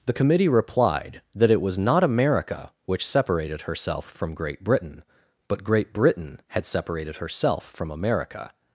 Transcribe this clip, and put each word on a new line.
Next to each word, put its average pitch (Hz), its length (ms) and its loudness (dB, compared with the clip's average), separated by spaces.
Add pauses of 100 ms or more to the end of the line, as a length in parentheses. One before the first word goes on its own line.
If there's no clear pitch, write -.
The 120 60 0
committee 165 360 4
replied 113 720 0 (120)
that 107 160 6
it 110 100 6
was 92 180 -2
not 131 260 4
America 120 680 0 (140)
which 92 200 -2
separated 80 560 0
herself 78 440 -6
from 82 280 -8
Great 76 300 -8
Britain, 87 400 0 (440)
but 98 160 -4
Great 104 300 2
Britain 90 540 0
had - 180 -2
separated 80 520 -6
herself 87 480 -2
from - 240 -10
America. 87 640 -4 (240)